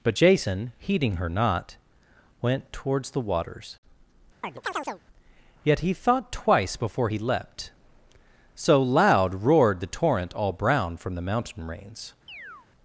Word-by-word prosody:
But 115 - +1
Jason, 125 - +3
heeding 135 - -1
her 85 -1 -4
not, 100 0 -1 0.6
went 130 +3 -2
towards 135 -1 -4
the 140 - -3
waters. 95 -9 -5 1.9
Yet 150 -1 +3
he 180 +4 -1
thought 245 +8 0
twice 210 -5 +2
before 115 0 -3
he 110 0 -3
leapt, 120 +4 -5 0.8
so 135 - +4
loud 100 - +4
roared 120 - +5
the 95 - -6
torrent 95 - -1
all 100 -2 -2
brown 85 -1 0
from 90 +1 -8
the 85 - -7
mountain 95 -4 -5
rains. 100 +6 -13
115 Hz, 125 wpm, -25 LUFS, 95-140 Hz, 1.9 s, roared